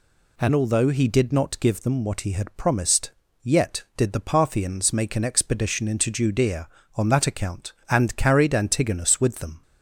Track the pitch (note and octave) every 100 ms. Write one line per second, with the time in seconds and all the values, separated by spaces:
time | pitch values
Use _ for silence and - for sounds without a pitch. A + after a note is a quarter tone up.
0 | _ _ _ - A#2+ D3 B2 A2+ C3 C#3
1 | B2+ C3 B2 C#3 C#3 - A#2+ G2+ B2 C3
2 | G#2 G2+ G#2 F#2 G2+ - F3 A2+ E2 -
3 | - _ _ _ A#2+ D#3+ A#2 - - -
4 | A2+ G2+ - D#3 D#3 A2 F#2 F#2+ - A2
5 | A2 A2+ A#2+ - - A2 G#2+ - G#2+ A2
6 | - A2 A2+ G#2 A#2+ E2 E2 _ _ -
7 | G#2+ C3+ - - G2 F2+ - _ - A#2+
8 | A#2+ - C3+ C#3 D3+ A#2 G2+ - A#2+ F2+
9 | E2+ - B2+ - D#2+ D#2 _ _